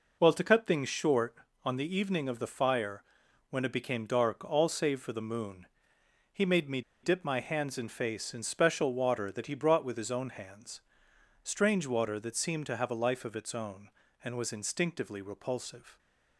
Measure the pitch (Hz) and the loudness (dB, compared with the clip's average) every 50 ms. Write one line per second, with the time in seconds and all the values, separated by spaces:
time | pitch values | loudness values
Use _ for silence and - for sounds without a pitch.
0 | _ _ _ _ 175 165 156 - 175 - 220 226 226 - 180 147 135 - - - | _ _ _ _ 6 8 8 6 6 6 6 6 6 2 0 2 2 -4 -4 0
1 | - 160 143 120 117 117 _ - - _ _ _ _ 131 127 127 143 165 190 190 | 4 4 4 4 4 0 _ -16 -20 _ _ _ _ -4 -2 -2 -2 -2 -2 -2
2 | 208 190 190 165 143 131 123 113 120 - - - 135 127 131 123 107 101 101 101 | 0 0 -2 -2 0 -2 -4 -4 -6 -8 0 2 2 4 4 2 0 -2 -6 -10
3 | _ _ _ _ _ _ _ _ _ _ - 131 127 127 123 127 - - 131 117 | _ _ _ _ _ _ _ _ _ _ -4 -2 -2 -2 -2 -4 -4 -2 -4 -4
4 | 110 104 127 123 120 113 101 _ - - 156 147 160 160 - - 165 151 139 127 | -2 0 2 4 4 2 0 _ -8 0 2 4 4 2 2 0 0 0 0 -2
5 | - - 113 113 110 110 113 117 110 101 95 90 90 _ _ _ _ _ _ _ | -6 -8 -6 -6 -4 -4 -4 -4 -4 -6 -10 -16 -20 _ _ _ _ _ _ _
6 | _ _ _ _ _ _ _ - 196 180 180 175 151 139 135 131 - _ _ _ | _ _ _ _ _ _ _ 0 2 4 4 2 2 0 -4 -4 -6 _ _ _
7 | _ - 180 180 - 143 135 123 117 - 156 151 147 143 - 135 117 107 - - | _ 2 2 2 2 -2 -2 -2 -2 -2 -2 -2 -2 -2 -4 -6 -8 -8 -4 -2
8 | 127 113 110 98 - - - 120 110 - - - 165 165 - - 160 135 123 123 | -2 -2 -2 -4 -8 -10 -10 -8 -8 -8 2 4 4 4 4 2 0 0 0 2
9 | 127 127 123 110 101 98 - 120 113 - 143 127 147 156 160 160 131 127 113 117 | 2 2 2 0 -2 -6 -6 -8 -8 -8 -6 0 4 4 4 4 2 -4 -6 -6
10 | 107 113 127 123 131 127 - - 101 95 98 107 113 - - - _ _ _ _ | -4 -4 -4 -4 -4 -8 -10 -12 -14 -16 -18 -20 -18 -18 -18 -18 _ _ _ _
11 | _ _ _ _ _ _ _ _ _ - - - 202 214 214 190 156 135 120 113 | _ _ _ _ _ _ _ _ _ -10 0 2 2 4 4 2 0 0 2 2
12 | 113 104 107 107 104 117 - - - 170 165 156 147 131 123 110 127 120 123 113 | 2 0 -2 -4 -6 -4 -4 -4 -2 -2 -2 -4 -4 -6 -2 -2 -2 -2 0 0
13 | 117 123 127 - - 113 98 110 - - - 117 110 104 95 101 101 - _ _ | 0 0 0 0 -6 -8 -8 -8 -8 -6 -8 -6 -8 -8 -10 -14 -18 -20 _ _
14 | _ _ _ _ - 127 120 123 117 - 113 107 101 - - - 175 170 - - | _ _ _ _ -10 -8 -6 -4 -6 -6 -6 -6 -6 -6 0 0 0 0 0 -4
15 | 113 98 104 101 95 98 101 _ - 135 127 120 - - - 120 - - - _ | -6 -6 -6 -10 -8 -10 -12 _ -4 -4 -4 -4 -6 -10 -14 -16 -20 -20 -20 _
16 | _ _ _ _ _ _ _ | _ _ _ _ _ _ _